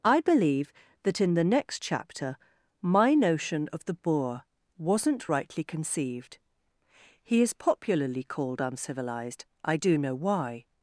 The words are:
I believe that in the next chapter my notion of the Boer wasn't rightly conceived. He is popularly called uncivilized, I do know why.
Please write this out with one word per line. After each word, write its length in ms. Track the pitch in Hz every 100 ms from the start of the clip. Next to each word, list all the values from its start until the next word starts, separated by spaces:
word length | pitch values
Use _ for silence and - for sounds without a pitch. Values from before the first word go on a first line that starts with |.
I 160 | 214 294
believe 540 | 339 311 160 139 147 _ _ _
that 180 | 202 175
in 140 | 190
the 80 | 170
next 380 | 170 262 - -
chapter 560 | - 160 160 - 135 - _ _ _ _
my 320 | 175 190 240
notion 560 | 302 190 160 - 156 151
of 140 | 160
the 80 | -
Boer 500 | - 170 151 127 120 _ _ _ -
wasn't 520 | 160 214 - 160 -
rightly 380 | 143 - -
conceived. 720 | 156 180 156 - 131 123 - - _ _ _ _ _ _ - _
He 200 | _ 233
is 120 | 233
popularly 680 | - - - - 175 135 127
called 380 | - - 131 127
uncivilized, 840 | 131 127 - 131 123 117 120 - - _
I 100 | -
do 220 | 156 190 156
know 180 | 139
why. 500 | 131 185 196 127 117 _ _